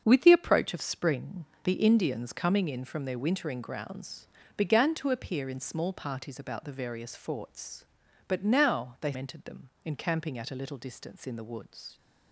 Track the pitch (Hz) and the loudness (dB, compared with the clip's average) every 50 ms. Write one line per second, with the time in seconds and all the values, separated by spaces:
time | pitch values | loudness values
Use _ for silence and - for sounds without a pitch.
0 | _ 214 240 262 - 339 349 349 - - 190 165 - - - 160 - - - _ | _ 6 6 10 10 10 10 10 8 4 4 4 4 0 -6 -6 -6 -8 -6 _
1 | - 170 143 123 131 139 - 180 156 _ _ _ _ 180 185 - 220 214 233 220 | 2 2 2 0 -4 -8 -10 -10 -12 _ _ _ _ -2 0 4 6 6 6 6
2 | 202 139 120 113 120 120 - - - 175 196 202 190 156 131 123 131 - - 156 | 4 2 0 -2 -6 -8 -6 -2 0 2 2 2 2 0 -2 -4 -8 -6 -6 -4
3 | 139 131 127 123 127 160 190 185 - 156 127 123 117 - 127 107 104 - - - | -4 -2 -4 -2 0 0 -2 0 -2 -4 -4 -4 -6 -6 -8 -8 -8 -8 -10 -12
4 | - - - - - _ _ - - - - - 208 180 226 220 269 311 320 - | -10 -12 -16 -18 -18 _ _ -20 -20 -16 -2 -2 2 4 4 4 4 4 0 -2
5 | - 277 254 262 - - 185 147 135 131 131 131 - - - 160 165 190 185 - | -2 -2 -2 -2 -4 -6 -4 -4 -4 -4 -6 -6 -8 -6 -4 -2 -2 -2 -4 -6
6 | - 143 135 131 - 139 127 - 135 135 120 - - 147 135 131 127 123 117 117 | -6 -6 -6 -6 -6 -10 -12 -10 -8 -8 -8 -6 -8 -8 -8 -6 -6 -6 -6 -8
7 | 117 113 - - - - 147 117 90 - _ - - - - - - _ _ _ | -10 -12 -14 -12 -8 -6 -6 -6 -8 -10 _ -16 -14 -14 -16 -18 -20 _ _ _
8 | _ _ _ _ _ _ 190 185 190 208 233 277 302 262 165 123 123 127 123 _ | _ _ _ _ _ _ -4 0 2 2 4 4 4 4 2 0 -4 -8 -10 _
9 | - 147 139 131 139 131 - 143 - - - 123 131 - _ _ _ 165 147 - | -4 -4 -2 -4 -8 -8 -12 -12 -12 -12 -14 -14 -16 -20 _ _ _ -8 -8 -4
10 | - 180 165 165 - 160 131 120 113 - 139 127 135 - 147 120 - 131 - - | -2 -2 -2 -2 -2 -4 -6 -6 -8 -6 -6 -6 -6 -8 -8 -8 -10 -10 -12 -10
11 | - 117 98 - - 131 117 113 113 110 120 110 - - - - - - - _ | -14 -16 -16 -10 -8 -8 -8 -8 -8 -8 -10 -10 -10 -12 -18 -16 -16 -16 -18 _
12 | _ _ _ _ _ _ | _ _ _ _ _ _